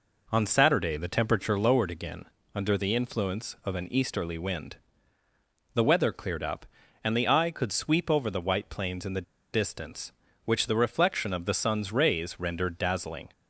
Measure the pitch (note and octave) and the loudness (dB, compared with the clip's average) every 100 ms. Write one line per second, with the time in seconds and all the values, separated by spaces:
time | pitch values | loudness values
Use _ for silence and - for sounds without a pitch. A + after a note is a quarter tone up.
0 | _ _ _ A2+ G#2+ - D3 B2 E2+ D2+ | _ _ _ 0 2 6 6 6 0 -2
1 | F2 - A2+ G#2+ - G2+ A2 C3 F#2 E2+ | -2 0 2 2 2 2 4 4 2 -4
2 | E2+ E2 E2+ _ _ G#2 G2+ G2+ G2 A#2 | -8 -8 -14 _ _ -4 0 2 2 0
3 | B2 A#2 F#2+ G2+ - - - F#2 F2+ C3 | 0 -2 -2 -2 -8 -8 -4 -4 -2 -2
4 | B2+ - E2+ E2 F#2 F2 - - _ _ | 0 -2 -4 -4 -4 -4 -8 -16 _ _
5 | _ _ _ _ _ _ _ A#2+ A#2 F3 | _ _ _ _ _ _ _ 0 4 4
6 | C3+ - G2 E2 D#2 - - _ _ _ | 2 -2 -6 -4 -4 -6 -10 _ _ _
7 | A2 A2+ A2 C#3+ E3+ D#3+ A2+ - - D#3+ | 0 0 2 2 2 -4 -4 -4 0 0
8 | - D3+ A#2+ F#2+ F2 F#2+ - - F#2 F2+ | 2 0 0 -2 0 0 -2 -6 -4 -4
9 | F#2+ F#2 F#2 _ _ A2 G#2 - D2+ - | -4 -6 -6 _ _ -2 -2 -6 -12 -12
10 | - _ _ _ - A2+ - A2 A#2 - | -16 _ _ _ -2 0 0 2 2 2
11 | F3+ - G#2 F2+ F#2 F#2+ A2+ G#2+ G2+ A2+ | 0 0 -4 -2 -2 0 0 0 0 2
12 | D#3 E2+ E2+ - F2 E2+ F#2 E2+ F2+ F#2 | 2 2 -4 -4 -4 -2 -2 0 -2 -2
13 | - D#2 - _ | -4 -10 -12 _